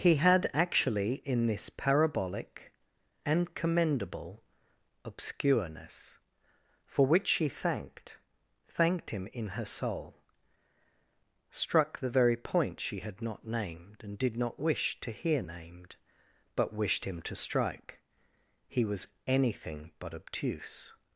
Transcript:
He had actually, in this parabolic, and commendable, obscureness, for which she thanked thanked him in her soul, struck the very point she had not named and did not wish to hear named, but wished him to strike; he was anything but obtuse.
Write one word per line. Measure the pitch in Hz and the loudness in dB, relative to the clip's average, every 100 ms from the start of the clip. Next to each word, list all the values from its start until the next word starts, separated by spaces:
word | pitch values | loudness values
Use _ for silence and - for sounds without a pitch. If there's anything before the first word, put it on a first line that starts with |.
He | 180 | 6
had | 151 175 180 - | 6 6 6 4
actually, | 143 180 - - 104 101 135 | 0 2 2 2 2 0 -2
in | - 123 | 0 2
this | 117 101 - | 2 0 -4
parabolic, | - 135 143 156 117 92 98 - - - _ _ _ _ _ 147 | -2 2 4 4 2 -2 -4 -8 -16 -20 _ _ _ _ _ 0
and | 165 175 | 2 0
commendable, | - 165 170 165 139 92 78 80 107 _ _ _ _ _ _ | -2 0 2 2 2 -2 -6 -8 -12 _ _ _ _ _ _
obscureness, | 117 - - - 139 127 85 78 82 - - - _ _ _ _ _ _ _ | -14 -8 -8 0 2 4 2 -8 -14 -16 -16 -20 _ _ _ _ _ _ _
for | - 135 | 2 4
which | 180 - | 4 2
she | - 151 | 0 -2
thanked | - 175 147 - - - - _ _ _ _ _ | -2 -2 -2 -6 -16 -20 -20 _ _ _ _ _
thanked | - 170 180 - | 0 2 2 -4
him | 101 92 | -6 -6
in | 123 107 101 | -6 -6 -4
her | 110 | -6
soul, | - 123 90 73 - _ _ _ _ _ _ _ _ _ _ _ _ _ | -4 -2 -4 -8 -16 _ _ _ _ _ _ _ _ _ _ _ _ _
struck | - - 165 147 - | -6 2 2 2 -2
the | 127 127 | 0 4
very | 120 117 | 4 4
point | - 180 113 - | 0 0 0 -2
she | - 98 | -6 -6
had | 110 98 | -8 -6
not | 113 107 113 | -6 -6 -4
named | 117 95 82 95 107 | -2 -2 -8 -16 -14
and | 104 104 | -10 -2
did | 127 113 | -2 0
not | 120 - | -4 -2
wish | 160 139 - - | -2 0 -2 -6
to | - | -10
hear | 110 170 147 | -4 0 0
named, | 82 85 82 87 90 - _ _ _ _ _ | 0 -10 -12 -16 -18 -20 _ _ _ _ _
but | - 113 | -2 0
wished | 107 101 - | 0 0 0
him | 101 87 | -2 -6
to | - | -6
strike; | 101 - 139 107 - - - _ _ _ _ _ _ _ | -6 -2 0 0 -4 -14 -20 _ _ _ _ _ _ _
he | 127 | 0
was | 107 101 - _ - | 2 0 -6 _ 0
anything | 135 131 - 90 76 78 _ | 2 2 0 -8 -8 -10 _
but | 87 | -8
obtuse. | 82 - - 135 80 - - - - _ | -8 -8 -4 -2 -4 -8 -12 -14 -18 _